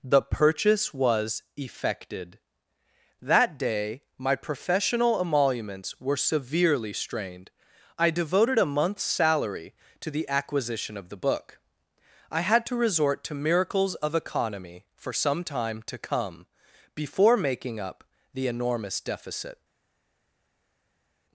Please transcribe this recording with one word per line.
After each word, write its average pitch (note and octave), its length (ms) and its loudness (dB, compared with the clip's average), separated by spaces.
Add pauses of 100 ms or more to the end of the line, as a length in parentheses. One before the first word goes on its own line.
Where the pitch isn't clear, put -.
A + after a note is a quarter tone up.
The C3 200 6
purchase G3 720 2
was A2+ 480 0 (120)
effected. G#2 840 -6 (800)
That E3 380 2
day A2+ 420 -2 (160)
my C3+ 180 2
professional G#3 880 0
emoluments B2+ 800 0
were C3+ 160 0
severely C#3+ 760 0
strained: F#2+ 600 -8 (480)
I E3+ 100 4
devoted F3+ 480 2
a G#3 80 6
month's D3+ 380 0
salary A2 720 0 (240)
to - 100 -8
the D3+ 180 -4
acquisition A#2+ 720 -2
of F#2+ 120 -10
the G2 120 -12
book. - 400 -2 (720)
I D#3+ 100 -2
had A3 240 2
to B3 100 -4
resort D#3+ 500 2
to D3+ 100 -6
miracles F3+ 580 0
of D3+ 220 -4
economy G2+ 800 -4
for - 180 -8
some D3+ 300 0
time A2+ 400 -4
to - 160 -10
come F#2+ 480 -4 (480)
before G3 420 4
making C3 420 -2
up F#2+ 240 -8 (300)
the C3 140 -2
enormous A#2+ 540 -2
deficit. - 580 -8 (1800)